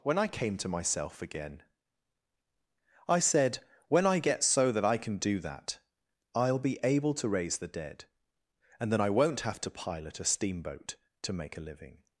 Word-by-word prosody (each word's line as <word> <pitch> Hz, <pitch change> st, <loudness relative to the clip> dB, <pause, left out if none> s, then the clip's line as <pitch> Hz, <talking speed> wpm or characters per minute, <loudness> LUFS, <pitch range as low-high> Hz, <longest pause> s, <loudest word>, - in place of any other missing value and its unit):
When 145 Hz, +5 st, +1 dB
I 210 Hz, +2 st, +3 dB
came 110 Hz, -, -3 dB
to 95 Hz, -, -4 dB
myself 85 Hz, -2 st, -2 dB
again, 75 Hz, -1 st, -10 dB, 1.4 s
I 175 Hz, 0 st, +5 dB
said 145 Hz, -7 st, +4 dB, 0.3 s
'When 170 Hz, +6 st, +5 dB
I 190 Hz, -2 st, +4 dB
get 150 Hz, -2 st, +1 dB
so 130 Hz, -1 st, +6 dB
that 105 Hz, -3 st, 0 dB
I 115 Hz, +3 st, +4 dB
can 110 Hz, -3 st, -6 dB
do 100 Hz, +1 st, 0 dB
that, -, -, -8 dB, 0.5 s
I'll 125 Hz, +3 st, +2 dB
be 135 Hz, 0 st, -2 dB
able 145 Hz, +4 st, +3 dB
to 125 Hz, -5 st, -2 dB
raise 90 Hz, -4 st, -1 dB
the -, -, -8 dB
dead, -, -, -11 dB, 0.7 s
and 115 Hz, -2 st, -3 dB
then 110 Hz, -2 st, +3 dB
I 100 Hz, -, +2 dB
won't 100 Hz, -, +3 dB
have -, -, -5 dB
to -, -, -3 dB
pilot 80 Hz, -4 st, -9 dB
a -, -, -9 dB
steamboat 90 Hz, -5 st, -2 dB, 0.3 s
to -, -, -4 dB
make 85 Hz, -5 st, -8 dB
a 85 Hz, -, -11 dB
living. 80 Hz, -1 st, -16 dB
115 Hz, 180 wpm, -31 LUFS, 90-140 Hz, 1.4 s, so